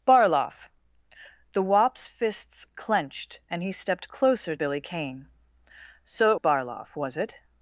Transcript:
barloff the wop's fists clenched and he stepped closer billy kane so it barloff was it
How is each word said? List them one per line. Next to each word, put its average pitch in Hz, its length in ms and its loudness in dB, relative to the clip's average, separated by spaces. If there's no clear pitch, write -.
barloff 196 600 4
the 196 80 0
wop's 202 460 2
fists - 580 -6
clenched - 760 -4
and 175 100 -4
he 185 100 -4
stepped - 360 -4
closer 240 480 0
billy 143 280 -4
kane 139 460 -10
so - 280 2
it 196 80 2
barloff 127 600 -2
was 139 200 -6
it 208 240 -6